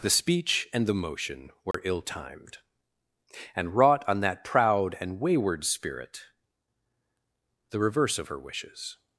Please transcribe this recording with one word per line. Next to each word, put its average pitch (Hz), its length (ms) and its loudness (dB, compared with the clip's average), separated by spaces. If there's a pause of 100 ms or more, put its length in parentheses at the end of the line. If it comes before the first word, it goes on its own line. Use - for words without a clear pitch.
The 101 80 -2
speech - 640 2
and 117 140 2
the 104 80 2
motion 71 560 -6 (120)
were 92 220 -4
ill 90 160 0
timed, - 560 -12 (960)
and 87 200 -4
wrought 139 320 6
on 101 140 2
that 98 220 0
proud 104 560 4
and 92 200 -6
wayward 110 440 0
spirit - 580 -6 (1500)
the 107 100 -4
reverse 110 380 2
of 76 120 -8
her 71 120 -10
wishes. - 600 -14 (180)